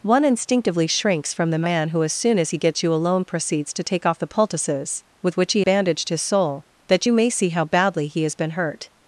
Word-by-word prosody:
One 245 +7 +4
instinctively 230 - +1
shrinks 165 -3 +1
from 170 -1 -1
the 160 - -1
man 165 -2 0
who 165 0 -1
as 155 -1 0
soon 230 +2 +2
as 160 -2 0
he 170 - -3
gets 160 0 0
you 170 - +1
alone 175 +3 +1
proceeds 160 -4 -3
to 180 - -5
take 180 0 -3
off 165 -1 +2
the 170 - -4
poultices 165 -7 -2 0.2
with 180 -1 -2
which 185 -1 +2
he 210 - +3
bandaged 190 -4 +1
his 165 -2 -1
soul 175 -9 0 0.2
that 185 +3 +3
you 240 - +3
may 230 0 +4
see 205 -6 0
how 165 -2 -1
badly 180 -2 +1
he 160 +2 -3
has 155 -1 -1
been 160 -1 -4
hurt. 165 -4 -5
170 Hz, 240 wpm, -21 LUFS, 160-195 Hz, 0.2 s, One